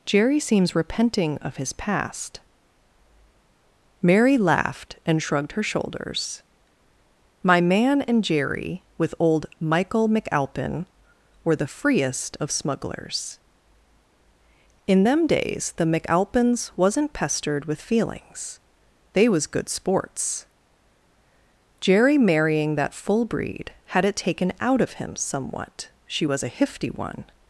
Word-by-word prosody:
Jerry 240 +9 +4
seems 200 - +2
repenting 170 -2 0
of 135 - -10
his 135 -2 -4
past." - - -5 1.6
Mary 225 +10 +6
laughed 175 - 0
and 160 -1 +2
shrugged 145 -1 -2
her 215 - -3
shoulders. - - -4 1.0
"My 180 -2 +6
man 225 +11 +4
and 235 -3 +2
Jerry, 170 +2 -2
with 165 -3 -1
old 160 -2 +3
Michael 185 +8 +1
McAlpin, 165 -4 -2 0.6
were 165 -1 +3
the 150 0 -4
freest 135 - -1
of - - -4
smugglers. - - -4 1.5
In 190 0 +6
them 295 +9 +4
days - - -1
the 170 - +1
McAlpins 200 +9 +1
wasn't 215 +12 +2
pestered 145 -1 -2
with 150 0 -5
feelings; 230 -1 -4 0.5
they 205 +5 +6
was 165 -10 +2
good - - -5
sports. - - -2 1.4
Jerry 250 +10 +6
marrying 155 - +3
that 145 -1 -2
full 215 +4 0
breed 220 - -6 0.2
had 185 -1 +2
it 200 0 +1
taken 185 0 -1
out 260 +2 +3
of - - 0
him - - -10
somewhat - - -6 0.2
she 165 - -2
was 140 -2 -1
a - - -8
hifty 280 0 -1
one. - - -9
185 Hz, 120 wpm, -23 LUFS, 155-230 Hz, 1.6 s, Mary